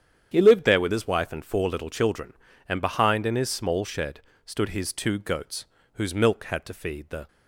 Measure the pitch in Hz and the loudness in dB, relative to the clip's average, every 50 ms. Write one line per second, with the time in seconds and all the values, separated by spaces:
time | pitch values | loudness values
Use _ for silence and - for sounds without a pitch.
0 | _ _ _ _ _ _ - 165 190 214 233 190 147 110 101 90 90 87 104 113 | _ _ _ _ _ _ 0 8 8 8 8 8 6 4 4 4 4 2 0 0
1 | - - 92 82 85 - - 78 - - - 98 95 92 85 80 78 80 - - | 0 0 0 0 0 -2 -8 -12 -8 -2 0 0 0 0 -2 -4 -8 -10 -2 0
2 | 117 110 101 - - - - _ _ _ - _ _ - 92 95 90 92 - - | 0 0 0 -4 -10 -14 -18 _ _ _ -20 _ _ -6 -4 -2 -2 -4 0 2
3 | 113 107 107 110 104 113 113 123 131 - - - 107 90 85 92 104 - - - | 2 2 2 0 -2 -2 -2 -2 -2 -4 -6 -4 -2 -2 -2 -2 -2 -4 -6 -6
4 | 80 71 - - _ _ _ _ _ - - - 104 98 90 101 90 - - - | -6 -6 -8 -14 _ _ _ _ _ -8 -4 -4 -4 -2 -2 -6 -6 -6 -8 -4
5 | - 113 101 101 101 - 90 73 - _ - - - _ _ _ _ _ _ - | -4 -2 -2 -2 -4 -4 -6 -6 -6 _ -12 -14 -14 _ _ _ _ _ _ -6
6 | 110 92 85 101 113 113 104 - - - 90 80 _ - 87 - - 85 73 73 | -6 -4 0 2 2 2 2 0 -6 -8 -8 -8 _ -12 -18 -12 -10 -10 -10 -10
7 | 73 _ 85 78 73 _ _ _ _ | -12 _ -12 -12 -12 _ _ _ _